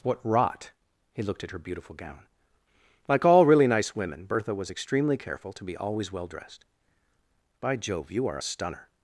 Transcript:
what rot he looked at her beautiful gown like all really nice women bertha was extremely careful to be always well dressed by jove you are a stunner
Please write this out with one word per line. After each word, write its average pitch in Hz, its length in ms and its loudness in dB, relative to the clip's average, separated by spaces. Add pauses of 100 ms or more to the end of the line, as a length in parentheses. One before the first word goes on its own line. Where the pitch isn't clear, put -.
what 123 200 -2
rot - 480 0 (420)
he 113 100 -8
looked 98 200 -6
at - 80 -12
her 92 80 -12
beautiful 85 360 -12
gown 73 280 -16 (840)
like 139 180 2
all 175 200 10
really 147 220 8
nice 110 280 0
women 92 300 -6
bertha 107 300 -2
was 98 160 -8
extremely 139 480 -2
careful 95 360 -10
to - 100 -16
be 90 120 -8
always 104 360 -4
well 90 160 -8
dressed - 380 -16 (960)
by 131 160 -2
jove 92 360 -6
you 120 160 -2
are 71 100 -6
a 67 60 -8
stunner - 480 -8 (160)